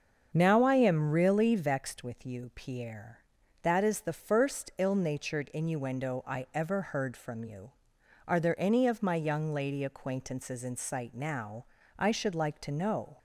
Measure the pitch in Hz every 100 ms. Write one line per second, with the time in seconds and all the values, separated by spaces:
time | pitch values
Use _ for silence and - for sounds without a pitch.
0 | _ _ _ 160 185 214 262 269 226 160
1 | 151 160 180 208 226 226 147 135 - -
2 | 123 117 131 123 123 - - 123 117 107
3 | 110 113 _ _ _ _ 170 175 214 208
4 | - - - 214 277 - - - 190 202
5 | 170 147 - 156 139 156 165 160 135 131
6 | 131 127 - 131 131 151 160 196 175 143
7 | 131 120 - 113 113 104 104 _ _ _
8 | _ _ - 175 170 - 185 233 254 220
9 | 190 170 151 151 156 147 139 139 139 -
10 | 135 131 - 131 - 123 127 123 - 135
11 | 117 113 151 139 107 110 - _ _ -
12 | 202 226 214 165 151 - - 147 202 170
13 | - 147